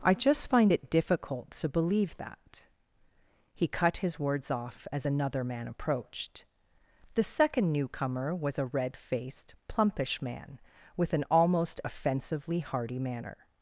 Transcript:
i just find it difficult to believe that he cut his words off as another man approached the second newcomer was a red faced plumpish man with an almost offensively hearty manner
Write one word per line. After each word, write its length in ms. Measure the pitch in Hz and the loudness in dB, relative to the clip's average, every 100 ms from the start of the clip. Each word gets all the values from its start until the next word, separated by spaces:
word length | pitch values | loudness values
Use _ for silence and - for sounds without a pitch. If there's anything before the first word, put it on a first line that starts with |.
i 100 | - | 4
just 360 | 190 277 294 - | 4 4 4 4
find 240 | 247 214 | 6 6
it 180 | 175 - | 4 4
difficult 600 | 160 - 180 - 123 - | 2 4 -2 0 -8 -8
to 180 | - 151 | -6 -2
believe 460 | 165 170 208 196 - | 0 2 2 0 -4
that 480 | 110 - _ - - _ _ _ _ _ _ _ _ | -12 -14 _ -20 -20 _ _ _ _ _ _ _ _
he 140 | - 170 | -4 -2
cut 300 | - 170 - | 2 0 2
his 220 | 180 165 | -4 -2
words 300 | 143 139 - | -2 -2 -2
off 380 | 127 120 - - | -4 -4 -12 -8
as 120 | 143 | -4
another 400 | 139 143 139 131 | 0 0 0 -2
man 240 | 123 120 120 | -4 -4 -8
approached 800 | - - 131 - - - - _ _ _ _ _ _ - - | -6 -2 -2 -4 -12 -12 -14 _ _ _ _ _ _ -4 -2
the 80 | |
second 480 | 214 - 302 - 180 | 0 2 2 4 2
newcomer 640 | 147 135 - 131 127 135 180 | 2 0 -2 -2 0 -2 -2
was 240 | 147 139 | -2 -2
a 60 | 131 | -2
red 300 | 139 127 - | -2 -2 -6
faced 600 | - 123 127 - - - - | -4 -4 -4 -8 -10 -14 -6
plumpish 540 | - 214 - 131 - | 2 2 2 -4 -4
man 380 | 131 120 - 139 - - - - | -6 -8 -12 -18 -20 -20 -12 -2
with 180 | 170 | 0
an 100 | 151 - | 0 4
almost 480 | 165 175 175 165 - | 4 4 2 0 -4
offensively 760 | - - 143 131 - 151 156 170 | -8 -4 -2 0 -2 -6 -4 -4
hearty 400 | 147 127 117 127 | -2 -4 -4 -4
manner 480 | 131 120 113 - _ _ | -4 -4 -8 -14 _ _